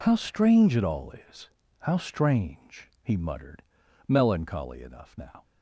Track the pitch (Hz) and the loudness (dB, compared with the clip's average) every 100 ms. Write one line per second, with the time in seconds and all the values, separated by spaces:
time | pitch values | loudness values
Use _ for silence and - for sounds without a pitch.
0 | - 233 - - 220 226 214 120 92 76 | 2 0 -2 0 4 6 6 4 0 -4
1 | - - - - - _ _ _ - 175 | -10 -18 -20 -20 -20 _ _ _ -4 -4
2 | - - 147 127 85 69 _ - - _ | -4 -2 0 2 -2 -10 _ -20 -20 _
3 | - 101 80 67 69 73 _ _ _ _ | -4 -4 -4 -8 -12 -20 _ _ _ _
4 | - 135 120 90 82 82 64 60 62 62 | 0 2 2 0 -4 -8 -10 -14 -18 -20
5 | - - 64 - _ _ | -18 -18 -18 -20 _ _